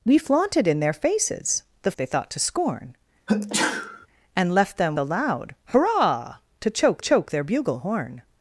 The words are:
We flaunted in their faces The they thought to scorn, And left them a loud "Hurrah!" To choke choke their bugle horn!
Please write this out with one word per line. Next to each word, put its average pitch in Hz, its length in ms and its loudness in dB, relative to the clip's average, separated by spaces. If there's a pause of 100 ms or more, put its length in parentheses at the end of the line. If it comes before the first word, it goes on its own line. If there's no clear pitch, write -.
We 262 120 6
flaunted 311 500 2
in 151 120 2
their 151 140 2
faces - 680 -2 (200)
The 190 140 0
they 131 80 -4
thought - 260 -4
to - 80 -10
scorn, 180 560 -4 (1400)
And 180 200 0
left 196 220 2
them 156 220 0
a 143 60 0
loud 170 520 -4 (120)
"Hurrah!" 240 680 2 (260)
To 214 100 0
choke 233 320 2
choke - 320 2
their 147 120 -2
bugle 165 360 -2
horn! 127 440 -6 (180)